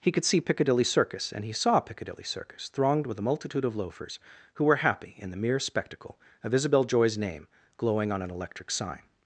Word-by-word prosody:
He 180 - +3
could 175 -1 0
see 180 - +5
Piccadilly 130 -7 +3
Circus, - - +1
and 105 +1 -8
he 110 - -7
saw 110 - +4
Piccadilly - - -12
Circus - - -7
thronged 140 +2 +2
with 110 -4 -7
a - - -7
multitude 135 +3 -2
of 120 -4 -1
loafers 95 -6 -8 0.4
who - - -1
were 150 -1 +6
happy - - 0
in 100 -2 -10
the 90 - -11
mere 120 +6 +1
spectacle 135 - -5 0.3
of 115 +3 0
Isabel 140 0 +5
Joy's 115 -3 +3
name 85 -8 -5 0.3
glowing 105 -2 0
on 95 -2 -3
an 90 - -8
electric 90 0 -10
sign. - - -3
115 Hz, 210 wpm, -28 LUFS, 105-135 Hz, 0.4 s, were